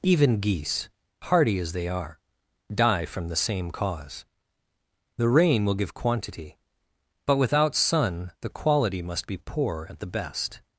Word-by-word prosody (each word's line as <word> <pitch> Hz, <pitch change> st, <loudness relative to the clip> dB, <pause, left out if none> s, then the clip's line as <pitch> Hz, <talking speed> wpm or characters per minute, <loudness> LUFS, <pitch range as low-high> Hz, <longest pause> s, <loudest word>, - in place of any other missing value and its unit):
Even 145 Hz, -, +5 dB
geese, 95 Hz, -7 st, -1 dB, 0.3 s
hardy 100 Hz, -4 st, +3 dB
as 85 Hz, -2 st, -4 dB
they 90 Hz, -1 st, -3 dB
are, 90 Hz, -3 st, -5 dB, 0.6 s
die 110 Hz, -6 st, +3 dB
from 85 Hz, +1 st, -7 dB
the 85 Hz, -, -6 dB
same 90 Hz, 0 st, 0 dB
cause. 85 Hz, -6 st, -6 dB, 0.9 s
The 115 Hz, 0 st, +2 dB
rain 150 Hz, -4 st, +5 dB
will 100 Hz, -1 st, +1 dB
give 100 Hz, -2 st, -3 dB
quantity; 115 Hz, -10 st, -4 dB, 0.7 s
but 140 Hz, -1 st, +5 dB
without 150 Hz, +3 st, +3 dB
sun 90 Hz, -, +2 dB
the -, -, -5 dB
quality 125 Hz, -, +1 dB
must 85 Hz, -1 st, -4 dB
be -, -, -5 dB
poor 80 Hz, -1 st, -4 dB
at -, -, -15 dB
the -, -, -7 dB
best. -, -, -5 dB
100 Hz, 150 wpm, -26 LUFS, 85-120 Hz, 0.9 s, Even